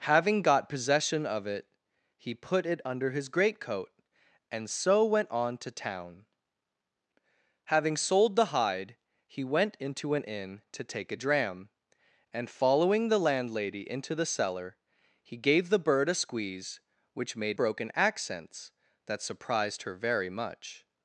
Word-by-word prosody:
Having 180 +8 +5
got 145 -6 +5
possession 150 +3 +1
of 110 -2 -4
it, 100 -1 -6 0.5
he 120 - -8
put 185 +10 -1
it 170 0 -2
under 130 +1 -2
his 140 0 -4
greatcoat, 190 - 0 0.6
and 110 -1 -6
so 195 - +4
went 215 -1 +2
on 120 +1 -2
to 125 - -9
town. 90 -5 -9 1.4
Having 155 0 +2
sold 195 +6 +4
the 230 - +6
hide, 95 - -1 0.3
he 140 - -7
went 175 +11 +1
into 140 +2 -3
an 145 -2 0
inn 100 -2 -9
to - - -9
take - - -8
a - - -4
dram, 115 -9 0 0.7
and 120 0 -5
following 175 - +3
the 215 -1 +5
landlady 115 - -1
into 135 +5 -5
the 165 +1 0
cellar, 90 - -2 0.4
he - - -14
gave 145 +9 +4
the 205 -5 +3
bird 140 -2 +4
a 175 - +2
squeeze 100 - -4 0.3
which - - -5
made 105 -1 -3
broken 110 - -2
accents - - -1 0.3
that - - -5
surprised - - -2
her - - -8
very 95 -1 -1
much. 95 - -9
135 Hz, 150 wpm, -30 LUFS, 110-165 Hz, 1.4 s, the